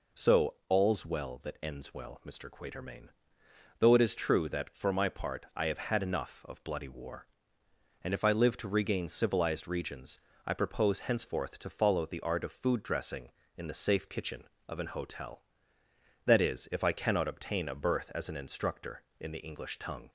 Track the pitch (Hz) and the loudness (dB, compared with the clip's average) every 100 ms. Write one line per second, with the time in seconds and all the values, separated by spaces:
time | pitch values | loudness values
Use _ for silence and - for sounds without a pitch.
0 | _ - - 98 73 _ _ 95 101 104 | _ 0 6 6 4 _ _ 4 4 2
1 | 82 80 67 64 76 - 78 71 69 - | -2 -4 -4 -8 -10 -8 -8 -8 -10 -10
2 | 120 - - - - - - 135 131 117 | -12 -12 -10 -10 -12 -10 -10 -10 -12 -14
3 | - _ _ _ _ - - _ 117 120 | -20 _ _ _ _ -20 -20 _ 8 8
4 | 113 - - 110 78 73 - - 101 95 | 8 2 2 2 2 -4 -6 -2 0 2
5 | 98 - 71 65 - - 80 78 - 107 | 0 -2 -6 -6 -10 -4 -2 -2 -2 0
6 | 95 87 64 - - - - 73 69 62 | 0 -2 -4 -12 -14 -10 -6 -6 -6 -12
7 | - - - _ _ _ _ _ _ _ | -12 -12 -16 _ _ _ _ _ _ _
8 | 90 95 107 107 123 - 101 104 104 98 | -4 2 2 6 4 2 0 0 2 0
9 | 85 - 110 92 82 78 - 87 85 67 | 0 0 2 2 2 0 -2 -2 -2 -8
10 | 65 - _ _ - - 101 - 104 95 | -8 -10 _ _ -6 -2 -2 2 2 2
11 | - 120 - 80 67 - 87 - 104 92 | -2 -2 0 -2 -4 -8 -12 2 4 4
12 | 80 87 - 82 80 - 127 120 - 73 | 0 -4 -2 -2 -2 -2 0 0 0 -2
13 | - 69 62 _ _ - 82 71 - 101 | -2 -6 -12 _ _ -8 -4 0 2 2
14 | - - - 62 - _ - 82 82 76 | 0 -6 -6 -8 -14 _ -10 -6 -6 -6
15 | 69 - 58 - _ _ _ _ _ _ | -8 -8 -10 -12 _ _ _ _ _ _
16 | _ _ - 113 82 64 - 87 90 - | _ _ 4 6 6 0 -4 0 0 0
17 | - 95 78 - - 101 76 73 87 78 | 0 0 0 -4 -6 -4 -4 -2 0 0
18 | - - - 76 67 - 92 - 60 55 | -4 -6 -6 -6 -6 -2 -2 -4 -12 -12
19 | _ _ 80 78 80 76 - - - 65 | _ _ -8 -8 -10 -10 -8 -8 -8 -10
20 | 55 | -10